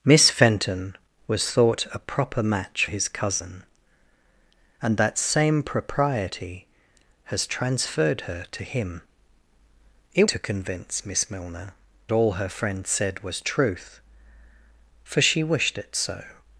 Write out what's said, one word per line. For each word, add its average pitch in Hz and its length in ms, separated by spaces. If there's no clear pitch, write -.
Miss 147 280
Fenton 95 640
was - 240
thought 117 420
a - 60
proper - 420
match 104 460
his 104 240
cousin, 92 560
and 113 160
that 110 200
same 151 440
propriety 104 1040
has - 220
transferred 131 760
her 87 300
to - 140
him." 90 380
It 202 120
to - 160
convince 95 680
Miss 95 240
Milner 87 440
all 110 220
her 95 160
friend 95 380
said - 360
was 90 180
truth, - 600
for - 180
she - 220
wished 156 340
it - 160
so. - 300